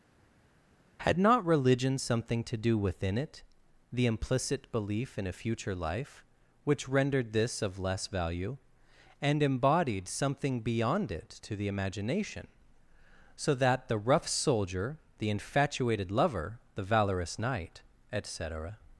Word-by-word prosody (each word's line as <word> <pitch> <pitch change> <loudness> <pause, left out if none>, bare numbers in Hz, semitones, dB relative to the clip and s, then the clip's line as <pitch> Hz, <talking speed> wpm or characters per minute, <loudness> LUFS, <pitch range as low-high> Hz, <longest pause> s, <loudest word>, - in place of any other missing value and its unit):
Had - - +3
not 225 +6 +7
religion 130 -4 +5
something 115 -2 -1
to 115 - -6
do 115 0 +3
within 100 0 -1
it: 145 +6 -4 0.5
the 125 0 +1
implicit 130 +4 -1
belief 110 +2 -3
in 105 - -4
a 90 - -4
future 110 -1 -4
life, 90 - -5 0.4
which 145 -2 +1
rendered 135 -4 +2
this 110 +1 +1
of 100 -2 -3
less 95 +2 -2
value, 90 +7 -4 0.6
and 145 +1 +2
embodied 135 - +3
something 135 +3 -1
beyond 115 0 +1
it - - -8
to 105 - -7
the 100 0 -2
imagination; 100 - -3 0.9
so 150 - +1
that 130 0 +3
the 115 - +1
rough 135 +10 +3
soldier, 105 - +1 0.2
the 110 -1 -2
infatuated 115 - +1
lover, 120 - +1 0.2
the 105 - -5
valorous 95 -5 +1
knight, - - -4 0.3
et - - -3
cetera. 80 +5 -7
115 Hz, 135 wpm, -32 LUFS, 100-135 Hz, 0.9 s, not